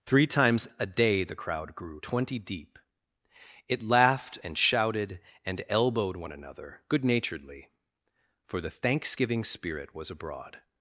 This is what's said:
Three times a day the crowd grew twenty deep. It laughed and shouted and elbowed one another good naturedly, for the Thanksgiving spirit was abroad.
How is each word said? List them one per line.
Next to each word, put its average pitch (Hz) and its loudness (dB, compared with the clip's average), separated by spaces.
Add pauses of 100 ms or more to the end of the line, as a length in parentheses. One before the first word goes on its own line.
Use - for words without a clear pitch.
Three 139 6
times 120 4 (100)
a 117 -2
day 101 2
the 80 -6
crowd 78 -6
grew 78 -12
twenty 123 -4
deep. 90 -10 (880)
It 123 -2
laughed 123 4
and 80 -6
shouted 107 0 (260)
and 92 -6
elbowed 110 2
one 82 -8
another 71 -14
good 143 0
naturedly, 76 -2 (760)
for 90 -4
the 80 -6
Thanksgiving 123 0
spirit 76 -4
was 78 -10
abroad. 78 -12 (220)